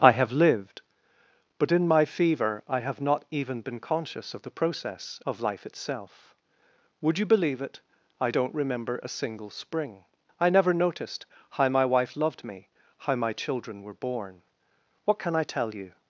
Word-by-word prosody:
I 130 Hz, -2 st, +13 dB
have 125 Hz, 0 st, +2 dB
lived, 130 Hz, -, +4 dB, 0.8 s
but -, -, +2 dB
in 175 Hz, 0 st, +5 dB
my 160 Hz, -2 st, +7 dB
fever 150 Hz, -12 st, +1 dB
I 130 Hz, -2 st, 0 dB
have 135 Hz, +4 st, -5 dB
not 145 Hz, +1 st, +2 dB
even 135 Hz, -5 st, -3 dB
been 120 Hz, +1 st, -7 dB
conscious 160 Hz, +4 st, -4 dB
of -, -, -10 dB
the -, -, -10 dB
process 470 Hz, -, -3 dB
of -, -, -4 dB
life -, -, -2 dB
itself. -, -, -9 dB, 0.7 s
Would 160 Hz, +4 st, +2 dB
you 210 Hz, -, +2 dB
believe 165 Hz, -, +4 dB
it, 135 Hz, -, -8 dB, 0.4 s
I -, -, +2 dB
don't 125 Hz, -, +1 dB
remember 125 Hz, -5 st, -2 dB
a 125 Hz, -, -8 dB
single 110 Hz, -4 st, -5 dB
spring, 135 Hz, -2 st, -6 dB, 0.4 s
I 175 Hz, +1 st, +5 dB
never 185 Hz, -1 st, +6 dB
noticed 175 Hz, -1 st, -1 dB, 0.3 s
how 135 Hz, -1 st, +3 dB
my 135 Hz, 0 st, +5 dB
wife 125 Hz, -1 st, +2 dB
loved 155 Hz, +1 st, -1 dB
me, 95 Hz, -2 st, -11 dB, 0.3 s
how 135 Hz, -, 0 dB
my 115 Hz, -2 st, 0 dB
children 110 Hz, -3 st, -5 dB
were 105 Hz, 0 st, -12 dB
born. 100 Hz, -8 st, -6 dB, 0.6 s
What 210 Hz, 0 st, +4 dB
can 170 Hz, -3 st, -2 dB
I 160 Hz, 0 st, +3 dB
tell 110 Hz, -6 st, -3 dB
you? 95 Hz, -3 st, -10 dB
135 Hz, 175 wpm, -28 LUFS, 115-160 Hz, 0.8 s, I